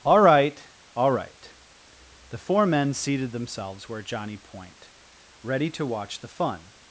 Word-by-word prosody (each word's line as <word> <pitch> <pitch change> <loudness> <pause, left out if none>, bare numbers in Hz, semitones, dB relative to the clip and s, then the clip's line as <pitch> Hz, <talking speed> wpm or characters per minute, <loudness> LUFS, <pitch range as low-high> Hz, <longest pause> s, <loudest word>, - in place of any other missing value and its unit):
"All - - +7
right, 145 -7 +7 0.3
all 130 +3 +3
right." 125 - -6 0.8
The 115 - -11
four 205 +3 +3
men 145 -6 +2
seated 130 -1 -2
themselves 100 -5 -9
where 110 -2 -9
Johnny 105 +1 -8
point, 95 -3 -19 0.5
ready 135 +6 -1
to 155 -1 -5
watch 105 -5 -6
the - - -14
fun. - - -5
125 Hz, 150 wpm, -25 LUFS, 105-145 Hz, 0.8 s, All